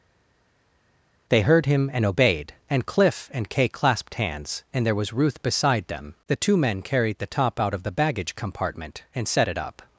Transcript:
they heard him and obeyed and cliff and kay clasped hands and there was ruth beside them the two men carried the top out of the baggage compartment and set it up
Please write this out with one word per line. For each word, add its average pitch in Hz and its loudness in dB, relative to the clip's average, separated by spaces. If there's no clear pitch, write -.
they 117 6
heard 151 4
him 139 2
and 120 2
obeyed 95 2
and 131 0
cliff - 2
and 120 -4
kay 131 2
clasped - 0
hands 76 -6
and 123 0
there 110 2
was 104 -4
ruth 139 -2
beside 123 0
them 73 -10
the 143 0
two 202 2
men 113 0
carried 113 -2
the 104 -6
top 127 -2
out 104 0
of 92 -8
the 104 -6
baggage 117 -4
compartment 87 -8
and 117 -4
set 117 0
it 82 -6
up 73 -10